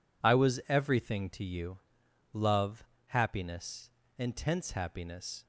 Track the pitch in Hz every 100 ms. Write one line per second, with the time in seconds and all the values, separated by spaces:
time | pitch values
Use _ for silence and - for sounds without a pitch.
0 | _ _ 110 127 135 123 - 143 143 123
1 | - 104 95 - 95 87 85 92 _ _
2 | _ _ _ 107 107 101 101 110 - _
3 | _ 123 113 101 87 85 - - - _
4 | _ - 123 - 147 180 - 101 87 92
5 | 85 87 - -